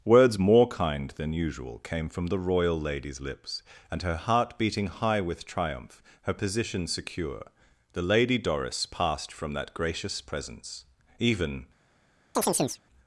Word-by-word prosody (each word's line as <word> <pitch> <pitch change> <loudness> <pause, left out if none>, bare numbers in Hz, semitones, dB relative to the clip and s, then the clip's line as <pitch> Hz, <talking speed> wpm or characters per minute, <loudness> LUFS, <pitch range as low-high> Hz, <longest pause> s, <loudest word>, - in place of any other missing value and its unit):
Words 120 -1 +9
more 110 +6 +9
kind 75 - -2
than 80 0 -3
usual 80 -5 -5
came 80 -1 -4
from 85 +1 -5
the 100 - 0
royal 90 -3 +2
lady's 70 -3 -5
lips, 70 0 -7 0.3
and - - -4
her 85 -2 -1
heart 120 +7 +2
beating 105 -2 0
high 105 +3 +1
with 85 -4 -5
triumph, - - -5 0.2
her - - -1
position 105 -3 -2
secure, - - -4 0.5
the 90 - -4
Lady 115 +7 +5
Doris 110 - -1
passed - - -2
from 80 -3 -8
that 70 0 -6
gracious - - -3
presence. - - -9 0.3
Even 85 - +1
90 Hz, 140 wpm, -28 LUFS, 80-110 Hz, 0.5 s, Words